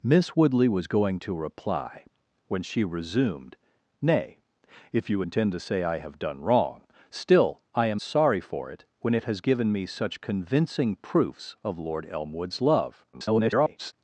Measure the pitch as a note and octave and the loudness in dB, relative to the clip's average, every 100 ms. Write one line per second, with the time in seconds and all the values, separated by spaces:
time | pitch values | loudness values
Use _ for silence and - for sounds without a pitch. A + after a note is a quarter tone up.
0 | A#2 F3 F3 - D#3 B2+ B2 F#2+ E2+ G#2+ | 6 4 4 4 4 6 4 2 0 2
1 | G2+ F#2 - E2+ D#2 - G#2+ D#2+ B1+ - | 2 0 -4 -6 -6 -6 -4 -4 -4 -14
2 | - _ _ _ _ F#2+ F2 B2 G2 E2+ | -20 _ _ _ _ -4 -2 -2 -2 -2
3 | E2 G#2+ B2+ D2 B1+ - _ _ _ _ | -2 0 0 -2 -12 -20 _ _ _ _
4 | D3 C#3+ - - _ _ _ - - A#2 | 0 2 -2 -16 _ _ _ -20 -4 -4
5 | - G2+ F2 A2+ G#2+ F2+ - G2 E2+ D#2+ | 0 -2 0 0 0 -2 -4 -2 -2 -4
6 | D2+ D2 D#2+ C#2 E2 A#2+ C#2+ A#1+ _ _ | -8 -8 -6 -4 2 2 2 -6 _ _
7 | _ - - F#3 F#2+ - _ - A2+ G#2 | _ -16 4 4 4 -2 _ 0 0 -2
8 | - D3 D#3 G2 - D2 C2 - - _ | -2 2 4 2 -4 -8 -8 -14 -20 _
9 | A#2 A#2 A#2 G2 - B2 A2 G#2 F#2 - | -2 0 0 -2 0 2 2 0 -4 -6
10 | G#2+ - - G2 F2+ C#3 E3 - A#2+ G2 | -6 -6 -4 -4 0 0 0 0 -2 -4
11 | - C#3+ F2+ - - - A2 E2+ D#2+ D#2+ | -2 0 0 -4 -20 -8 -8 -6 -6 -6
12 | D#2 D#2+ D#2 D#2+ F2+ - C3 D3 B1+ _ | -6 -8 -8 -8 -8 -2 2 2 0 _
13 | _ B1+ - A2 A2 A2+ D3+ - - _ | _ -10 0 0 2 2 0 -2 -16 _